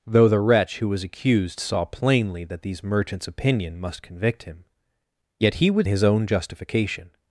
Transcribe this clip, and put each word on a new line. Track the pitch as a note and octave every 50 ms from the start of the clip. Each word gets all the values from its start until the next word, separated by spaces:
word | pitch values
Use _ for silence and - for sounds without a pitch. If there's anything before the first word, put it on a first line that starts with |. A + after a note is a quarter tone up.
| _
Though | A2+ A2 A#2 A#2
the | A2 G#2+ G2+
wretch | G#2 A2 A#2+ A2 F#2 - - -
who | A#2 G#2
was | G2+ F#2+ F#2
accused | F#2 - - - C3 A#2+ G#2 F#2+ F2 - -
saw | - - - F#2 E2+
plainly | - - - A#2+ C3 C3+ B2 A2 G2 F2+ E2+ E2+
that | E2 F2+ E2+ -
these | G2 F#2 - -
merchants' | G2 G#2 G#2 G2 - G2+ F#2 -
opinion | - E2+ - - C3+ C3 A2 F2+ E2 E2+ F2
must | F2+ F2+ - -
convict | - - F2+ F2 F#2+ A#2+ A#2 _ -
him, | F2 D#2+ E2+ - _ _ _ _ _ _ _ _ _ _ _ _ _ _ _
yet | A2 G#2+ -
he | - E3 F#3+
would | G3 G#3+ G3
his | G2+ G2+ F#2+ G#2+
own | G#2 G#2 G#2+ A2
justification. | G2+ A2 F#2 - - - - - - - A#2 G#2+ G2 - - F2+ F2 _ _ _ _